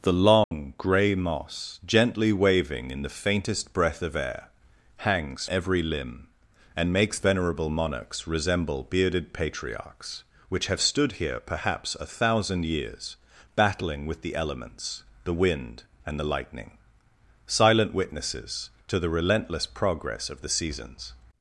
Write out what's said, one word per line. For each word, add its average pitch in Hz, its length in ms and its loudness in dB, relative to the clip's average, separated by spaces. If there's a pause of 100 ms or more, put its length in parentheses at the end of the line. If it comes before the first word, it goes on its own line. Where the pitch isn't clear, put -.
The 92 100 4
long, 90 640 4
gray 98 340 2
moss, 85 720 -4
gently 110 480 4
waving 85 560 4
in 67 140 -6
the 73 120 -6
faintest 101 560 -2
breath 82 300 0
of 80 140 -4
air, 65 340 -4 (480)
hangs 80 520 -2
every 90 360 2
limb, 67 420 -6 (480)
and 85 180 2
makes 104 280 2
venerable 87 500 2
monarchs 78 580 -4
resemble 80 580 0
bearded 90 500 0
patriarchs, - 880 -8 (240)
which 92 200 -2
have 92 120 0
stood 139 340 2
here 69 240 -4
perhaps - 600 -4
a 76 80 -8
thousand 98 580 0
years 73 540 -4 (360)
battling 90 520 0
with 80 160 -4
the 80 140 -6
elements, 69 680 -8 (220)
the 87 80 0
wind, 71 500 0 (220)
and 76 120 -4
the 73 120 -2
lightning, 62 480 -6 (680)
silent 110 480 6
witnesses - 760 -4 (180)
to 98 100 0
the 85 120 0
relentless 85 560 0
progress 78 640 -4
of 71 100 -12
the 73 100 -8
seasons. 64 640 -6 (260)